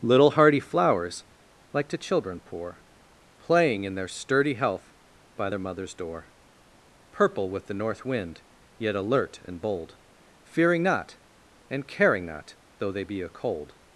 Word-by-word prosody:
Little 130 +5 +8
hardy 150 -1 +8
flowers, 85 -7 +1 0.5
Like - - 0
to - - -4
children - - -2
poor, 85 0 -12 0.6
Playing 165 -12 +3
in 100 -1 -5
their 95 -1 -5
sturdy 140 +9 +1
health - - -3 0.4
By 100 -1 -3
their 100 0 -4
mother's 95 0 -8
door, 80 0 -11 0.8
Purple 95 - +1
with 95 -1 -7
the - - -7
north 110 +2 -4
wind, 110 -11 -5 0.3
Yet 105 -2 -2
alert 95 -1 0
and 90 -1 -12
bold; 100 -7 -5 0.4
Fearing 170 +1 +3
not, 190 - 0 0.5
and 135 +1 -5
caring 145 - +3
not, 75 -3 -13 0.2
Though 100 - -3
they 100 0 -4
be 95 -1 -6
a 85 - -9
cold! 75 - -6
100 Hz, 150 wpm, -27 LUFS, 90-135 Hz, 0.8 s, Little